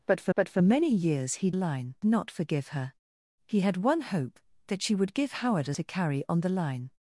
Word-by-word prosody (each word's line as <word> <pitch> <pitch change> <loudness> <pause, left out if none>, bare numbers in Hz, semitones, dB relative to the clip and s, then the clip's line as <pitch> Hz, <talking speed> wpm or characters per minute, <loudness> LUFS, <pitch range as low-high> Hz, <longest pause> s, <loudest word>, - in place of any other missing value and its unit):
But 195 -3 +3
for 185 +1 0
but 195 -2 +2
for 190 -2 +1
many 260 - +6
years 155 - +1
he 190 -1 0
line 140 -9 -3
not 220 0 +2
forgive 155 -6 -3
her. 135 -3 -6 0.5
He 205 -3 +2
had 195 -1 +1
one 285 - +3
hope, 160 - -5 0.3
that 200 -3 -4
she 215 - +2
would 195 -1 0
give 280 -1 -1
Howard 220 - 0
a 145 - -2
to 165 +4 -4
carry 155 -5 -2
on 170 - +1
the 185 - 0
line. 140 -9 -3
185 Hz, 220 wpm, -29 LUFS, 145-200 Hz, 0.5 s, many